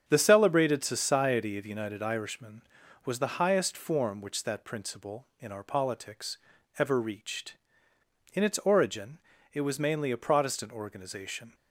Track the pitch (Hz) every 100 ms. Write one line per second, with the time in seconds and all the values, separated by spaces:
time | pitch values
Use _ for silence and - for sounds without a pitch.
0 | _ 147 - 214 202 165 160 143 - 123
1 | - 139 135 120 107 101 101 104 104 104
2 | 107 113 104 - 110 110 _ _ - -
3 | - 123 135 - 180 190 175 - - 156
4 | 117 101 101 - - 104 - 113 95 104
5 | 101 107 _ _ 113 98 - 143 135 117
6 | - 107 - - _ _ _ - 135 131
7 | 113 101 - - - - _ _ _ _
8 | _ _ _ 185 208 - 190 202 120 107
9 | 101 156 _ _ _ 147 143 135 151 156
10 | 143 120 - 147 135 - - 113 104 101
11 | 90 101 95 - 117 _ _